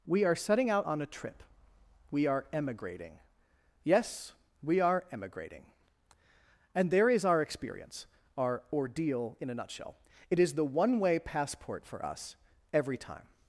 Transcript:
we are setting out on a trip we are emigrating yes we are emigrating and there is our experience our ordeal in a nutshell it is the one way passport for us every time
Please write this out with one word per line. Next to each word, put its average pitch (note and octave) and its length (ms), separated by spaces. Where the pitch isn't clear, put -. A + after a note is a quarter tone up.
we F#3+ 180
are E3+ 120
setting A#3+ 340
out G3+ 160
on D3+ 160
a D3 40
trip - 380
we C#3+ 160
are C3+ 240
emigrating F#2+ 680
yes - 500
we D#3+ 180
are F3+ 320
emigrating E2+ 560
and F3+ 160
there G3+ 180
is A3+ 140
our F3 180
experience - 640
our B2 260
ordeal C3 680
in C3+ 100
a B2 60
nutshell - 400
it F3+ 100
is F3 140
the D3+ 120
one F#3 340
way F3+ 180
passport - 680
for - 200
us - 300
every C3+ 240
time - 320